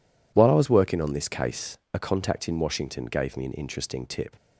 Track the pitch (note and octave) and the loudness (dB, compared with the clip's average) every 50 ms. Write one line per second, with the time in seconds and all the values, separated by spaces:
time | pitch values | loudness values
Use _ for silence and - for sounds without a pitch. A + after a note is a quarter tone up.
0 | _ _ _ _ _ _ _ G#2 A2 B2 C#3+ D#3 C#3+ C3+ A#2+ G2+ F#2+ - - E2+ | _ _ _ _ _ _ _ 8 8 8 8 4 4 6 6 4 4 4 0 -2
1 | D#2 D2+ C#2+ C#2+ - - - - C2 B1 B1 - - - - _ _ _ - - | -2 -2 -4 -4 -6 -6 -6 -4 -4 -4 -4 -8 -12 -12 -14 _ _ _ -8 -8
2 | - - G2 F#2+ F#2 - - - - - E2 E2 D#2+ D2 - - D2+ C2+ - C#2+ | -2 -2 -2 -2 0 -2 -4 -4 -4 -6 -2 -2 -2 -2 -2 -4 -6 -8 -6 -10
3 | B1 A#1 - D2+ C2+ C#2 - C2+ C2 C2 - C2+ D2+ C#2 - C#2 C#2 - - C2 | -8 -4 -4 -4 -4 -4 -6 -6 -8 -8 -6 -8 -10 -8 -8 -10 -8 -8 -8 -10
4 | B1+ - - - - - - _ _ _ _ | -10 -8 -8 -8 -8 -8 -12 _ _ _ _